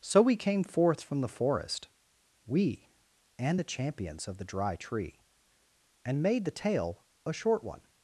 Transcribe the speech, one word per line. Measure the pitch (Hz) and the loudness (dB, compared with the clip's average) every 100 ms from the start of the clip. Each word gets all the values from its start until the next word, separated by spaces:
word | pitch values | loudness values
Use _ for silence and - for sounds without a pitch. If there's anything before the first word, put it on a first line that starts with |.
"So | - 196 | 6 6
we | 233 | 8
came | 220 202 196 | 4 2 0
forth | 180 - 170 156 | 0 4 4 2
from | - 143 | -2 -2
the | 123 | -2
forest, | - 127 120 - - - _ _ _ _ _ - | 0 0 0 -2 -8 -10 _ _ _ _ _ -2
we, | 156 185 - _ _ _ _ _ - | 2 2 -2 _ _ _ _ _ -4
and | 127 180 | -2 -2
the | |
Champions | 165 - 139 - 87 76 - | -4 -4 -4 -4 -8 -8 -10
of | 92 | -10
the | |
Dry | 87 95 101 85 | -8 -2 -2 -4
Tree; | - 113 87 - _ _ _ _ _ _ _ _ | -6 -6 -6 -10 _ _ _ _ _ _ _ _
and | - 139 | -4 0
made | 175 247 175 | 0 0 -2
the | |
tale | - 208 180 85 87 _ _ - | -4 -2 0 -2 -6 _ _ -8
a | |
short | 160 220 226 | -2 0 0
one. | 107 - _ _ | -2 -12 _ _